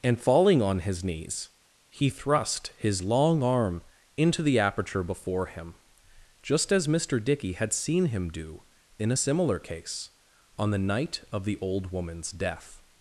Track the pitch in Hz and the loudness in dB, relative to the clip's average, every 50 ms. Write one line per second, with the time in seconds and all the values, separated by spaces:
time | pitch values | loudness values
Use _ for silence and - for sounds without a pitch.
0 | - 123 120 117 - 131 127 156 185 208 190 135 104 98 98 92 82 104 95 87 | 2 2 0 2 4 4 6 8 8 8 6 6 4 4 2 0 0 -2 -4 -2
1 | 92 95 82 80 82 - - - - - _ _ _ _ _ _ _ _ - - | -4 -4 -6 -6 -8 -8 -10 -10 -10 -14 _ _ _ _ _ _ _ _ -2 0
2 | 143 131 - - - 135 147 - 113 - - - - - - - - 107 101 90 | 0 0 0 -2 0 2 2 2 2 -2 -6 -6 -8 -14 -10 -2 0 0 0 0
3 | 92 98 113 131 147 165 165 156 127 123 127 123 113 95 87 82 - - _ _ | 0 2 2 4 4 4 4 4 2 2 2 2 2 0 -2 -4 -8 -14 _ _
4 | _ _ _ - 156 170 165 - 160 147 131 113 101 101 - - 95 - - 98 | _ _ _ 2 2 2 2 2 2 2 4 4 2 2 0 -2 -6 -2 -2 -4
5 | 92 85 92 - - 92 92 92 92 - - 95 82 85 - _ _ _ _ _ | -2 -2 -6 -6 -4 -4 -2 -2 -2 -4 -6 -12 -14 -14 -16 _ _ _ _ _
6 | _ - - - - _ _ _ - - 135 165 - - 202 196 151 147 156 170 | _ -20 -20 -20 -20 _ _ _ -2 0 0 0 2 2 2 2 4 2 0 0
7 | - - 143 117 104 131 143 143 - 92 87 - 113 107 - - - - 156 180 | 0 0 -2 0 2 0 0 0 0 -6 -2 -2 -2 -2 -2 -4 -2 0 0 2
8 | 185 143 110 95 90 85 82 82 78 78 78 71 - _ _ _ _ _ - - | 2 0 0 -2 -4 -4 -6 -8 -10 -10 -14 -16 -20 _ _ _ _ _ -8 -2
9 | 107 110 127 127 - 135 143 143 139 127 98 82 - - 82 82 - - - - | 0 0 0 2 0 0 2 2 2 2 0 -2 -4 -8 -12 -10 -10 -10 -10 -10
10 | - - _ _ _ _ _ _ _ _ _ - 104 107 104 98 95 98 98 117 | -12 -14 _ _ _ _ _ _ _ _ _ -2 -2 0 0 0 0 0 0 -2
11 | 156 170 - - - - - 104 95 104 101 - 95 95 95 98 92 90 92 90 | -2 -4 -6 -12 -10 -8 -8 -4 -4 -4 -4 -2 -2 -2 -2 -4 -4 -4 -6 -4
12 | 87 85 82 85 80 - - 85 92 90 82 - - - - - - _ _ _ | -4 -6 -8 -10 -10 -10 -6 -4 -4 -4 -4 -6 -14 -20 -20 -20 -20 _ _ _